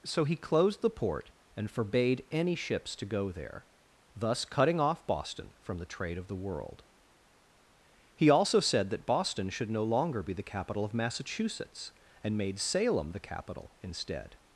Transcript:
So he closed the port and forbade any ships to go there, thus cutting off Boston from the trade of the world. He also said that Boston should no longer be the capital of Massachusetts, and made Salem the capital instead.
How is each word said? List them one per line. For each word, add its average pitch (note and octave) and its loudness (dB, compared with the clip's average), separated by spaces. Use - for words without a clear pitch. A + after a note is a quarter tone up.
So - 0
he D3+ 2
closed F3+ 2
the A3+ 4
port F2+ -2
and G#2+ -2
forbade B2 2
any E3+ 0
ships - -4
to - -8
go G2+ 0
there, D#2+ -10
thus A#2 0
cutting D#3+ 4
off D3+ 2
Boston - -4
from F#2+ -6
the E2+ -6
trade F2 -6
of F#2 -10
the G2+ -6
world. F2+ -6
He D#3 8
also F#3 6
said G#2 2
that - -4
Boston A#2 0
should G#2+ -4
no A2 0
longer A#2 0
be F#2+ -4
the F2 -6
capital G2+ -4
of G2+ -6
Massachusetts, - -4
and G#2+ 0
made G2 -2
Salem F3 0
the G2 -6
capital - -10
instead. E2+ -8